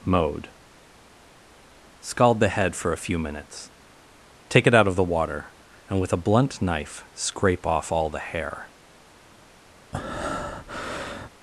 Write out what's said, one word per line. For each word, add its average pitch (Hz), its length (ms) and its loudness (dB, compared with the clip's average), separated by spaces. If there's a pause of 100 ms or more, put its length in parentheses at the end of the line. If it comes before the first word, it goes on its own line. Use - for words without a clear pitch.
Mode. 76 460 0 (1500)
Scald 120 400 4
the 107 80 6
head 95 280 0
for - 160 -2
a 80 60 -2
few - 220 -2
minutes; 73 500 -8 (800)
take 127 180 6
it 123 80 6
out 107 140 8
of 92 80 0
the 95 80 2
water, 80 520 -2 (340)
and 95 100 0
with 92 120 0
a 87 120 -2
blunt 120 380 4
knife 82 440 -4 (100)
scrape - 520 0
off 80 240 0
all 80 200 0
the 76 80 -8
hair. - 540 -8 (2750)